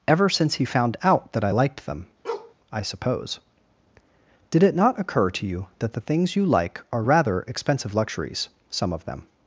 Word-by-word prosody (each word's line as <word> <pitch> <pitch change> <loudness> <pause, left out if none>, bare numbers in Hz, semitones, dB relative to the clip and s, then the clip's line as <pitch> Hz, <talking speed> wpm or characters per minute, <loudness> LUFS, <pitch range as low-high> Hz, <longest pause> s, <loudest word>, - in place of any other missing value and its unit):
"Ever 195 +7 +6
since 165 -4 +3
he 135 - 0
found 120 -3 +1
out 190 0 +3
that 115 - -1
I 100 - +2
liked 130 +7 0
them, - - -9 0.7
I - - -4
suppose." - - -4 1.1
"Did 165 +4 +5
it 190 -4 +6
not 240 +7 +4
occur 170 - +1
to 100 +2 -4
you 95 0 -6
that 115 -1 -4
the 120 - -5
things 165 +9 0
you 200 -1 +2
like 85 - +1
are 120 -2 -1
rather 135 - +4
expensive 125 -3 -3
luxuries, 110 0 -2 0.2
some - - -2
of - - -7
them?" - - -10
130 Hz, 185 wpm, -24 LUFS, 110-175 Hz, 1.1 s, Ever